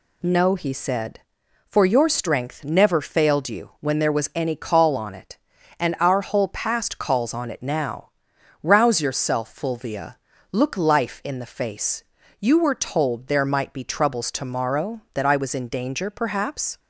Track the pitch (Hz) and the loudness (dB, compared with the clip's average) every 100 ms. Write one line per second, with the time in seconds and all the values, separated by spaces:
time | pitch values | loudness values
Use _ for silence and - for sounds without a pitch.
0 | _ _ 175 175 185 190 139 131 - 123 | _ _ 0 2 2 0 -4 -6 -4 -4
1 | 110 - _ _ _ _ _ 214 185 233 | -6 -12 _ _ _ _ _ 2 4 4
2 | 311 - - 139 123 - 139 170 196 170 | 4 0 0 -2 -2 -10 0 4 4 2
3 | - 165 151 143 135 98 - _ 147 151 | 0 2 4 2 -2 -8 -10 _ -2 0
4 | 151 147 147 170 165 156 - 165 160 131 | 2 0 -2 -4 -4 -4 2 4 4 2
5 | 107 95 - - _ _ _ - 170 170 | -6 -12 -18 -20 _ _ _ -4 -2 2
6 | 175 196 196 208 190 - 208 233 - - | 2 2 2 0 0 -2 -4 -4 -6 -8
7 | - 127 117 120 120 - 127 156 135 - | -2 0 0 -6 -8 -6 -4 -2 -4 -6
8 | - _ _ _ _ _ 156 208 233 220 | -14 _ _ _ _ _ 4 6 6 2
9 | 143 - - 123 113 - 135 120 120 104 | -2 -2 -2 -2 -4 -6 -4 -4 -6 -8
10 | 85 - _ _ _ - 196 202 156 151 | -10 -16 _ _ _ 0 0 2 4 4
11 | 120 - - 131 120 - 120 104 - - | 2 -6 -10 -8 -10 -6 -6 -4 -8 -8
12 | _ _ _ _ 208 320 320 254 - 165 | _ _ _ _ 2 4 4 0 -2 0
13 | 135 120 131 143 139 139 - 135 123 - | 0 -2 -2 0 2 0 -2 -8 -10 0
14 | 147 127 - - 131 127 127 143 196 226 | 0 0 -6 -6 -6 -4 -2 -2 -4 -8
15 | _ - 139 143 135 135 120 127 127 135 | _ -2 2 2 0 -4 -4 -4 -4 -4
16 | 196 - 226 202 226 - - - | -6 -4 -4 -2 -4 -6 -8 -8